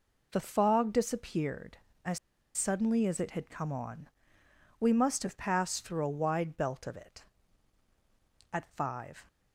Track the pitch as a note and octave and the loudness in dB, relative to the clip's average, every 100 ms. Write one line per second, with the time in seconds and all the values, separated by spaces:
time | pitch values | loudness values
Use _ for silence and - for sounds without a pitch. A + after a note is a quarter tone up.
0 | _ _ _ F#3+ - - G#3 A3 A3+ A#3 | _ _ _ -4 0 2 4 4 4 2
1 | A3+ A#3 - E3+ D3 B2+ - - _ _ | 0 -6 -4 -2 -2 -4 -12 -20 _ _
2 | - F3 _ _ _ - - F#3+ A3+ A3+ | -6 -6 _ _ _ -4 0 0 2 2
3 | G#3 E3+ - E3+ - - D#3 C3+ A#2 D3+ | 2 0 -2 -4 -8 -6 -4 -4 -6 -10
4 | D3 _ _ _ _ _ - _ A#3 A3+ | -16 _ _ _ _ _ -20 _ 4 6
5 | C4+ - G#3+ - - F#3 F#3 - - E3 | 4 2 -4 -4 2 2 2 -4 -4 -2
6 | D3 D3 D#3 D#3+ E3 D3+ C#3 C3 - - | 0 2 2 2 -2 0 -2 -2 -10 -12
7 | - - - _ _ _ _ _ _ _ | -16 -20 -20 _ _ _ _ _ _ _
8 | _ _ _ _ _ F3 - - C#3 B2 | _ _ _ _ _ -6 -6 -4 -4 -4
9 | - - - _ _ | -10 -16 -20 _ _